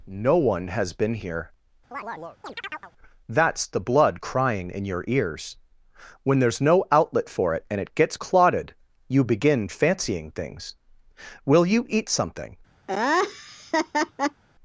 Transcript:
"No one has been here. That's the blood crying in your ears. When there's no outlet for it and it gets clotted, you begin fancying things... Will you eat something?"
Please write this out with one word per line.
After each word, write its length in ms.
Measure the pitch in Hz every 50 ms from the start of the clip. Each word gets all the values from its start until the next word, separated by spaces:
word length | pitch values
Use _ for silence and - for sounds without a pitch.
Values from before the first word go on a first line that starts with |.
| -
"No 280 | - 95 98 107 131 160
one 340 | 180 147 117 98 85 92 87
has 240 | 90 113 101 87 -
been 200 | - 110 110 117
here. 380 | 104 101 90 82 82 80 - _ _ _ _ _ _ _ _ 240 277 233 226 208 - 165 165 113 _ - 359 - 453 - 415 302 302 - 180 _ _ - - _ _ _
That's 400 | - 110 139 165 160 - - -
the 140 | - - 113
blood 400 | 95 120 123 143 151 113 90 87
crying 480 | - - - 131 131 131 110 98 90 90
in 160 | - 98 101
your 180 | 98 92 90 -
ears. 500 | - 123 139 107 85 78 - - - - - _ _ _ _ _ _ _ - - - - _ _
When 160 | 135 139 135
there's 220 | 127 117 110 -
no 240 | 139 147 170 190 - _
outlet 380 | 143 151 165 - - 113 -
for 260 | - - - 95 85 80
it 120 | - - _
and 120 | 107 101
it 140 | 90 - _
gets 200 | - 156 156 -
clotted, 600 | - - - - 180 180 175 123 87 80 - - _ _ _ _ _ _
you 160 | _ 127 135 131
begin 460 | 113 117 98 139 151 147 120 104 95
fancying 600 | - - 147 160 190 185 - - 101 82 78 78
things... 460 | - - 85 62 50 - - - - _ _ _ - - _ - _ - - - - - _
Will 180 | 135 139 170 175
you 220 | 180 214 233 233 -
eat 200 | - 214 214 -
something?" 480 | - - 107 82 - 82 67 55 - - - _ _ _ _ - - 202 226 269 311 359 381 - - - - - - - - - - 320 311 - - 302 311 - _ - 277 285 _ _ _ _ _ _